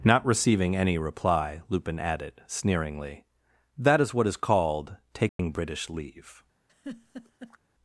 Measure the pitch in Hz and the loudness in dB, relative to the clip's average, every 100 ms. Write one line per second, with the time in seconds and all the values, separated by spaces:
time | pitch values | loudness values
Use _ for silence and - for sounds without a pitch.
0 | 113 123 131 113 123 104 90 95 95 85 | 6 4 4 2 4 4 2 2 2 0
1 | 78 - 92 82 76 76 - 92 85 80 | -4 -2 0 0 -2 -8 -4 -4 -4 -6
2 | 82 78 78 - - - 101 87 78 73 | -4 -4 -8 -16 -14 -4 0 0 -2 -8
3 | 71 71 _ _ _ _ _ - 139 151 | -10 -14 _ _ _ _ _ 0 4 4
4 | 131 120 107 - - 101 80 76 76 98 | 4 2 0 0 2 2 2 -2 -6 -16
5 | _ - 110 - 85 78 80 78 - 82 | _ -2 -2 0 -4 -4 -6 -8 -8 -10
6 | 71 - - - _ _ _ _ 285 233 | -12 -16 -20 -20 _ _ _ _ -18 -18
7 | _ 254 _ _ 240 - _ _ | _ -20 _ _ -20 -20 _ _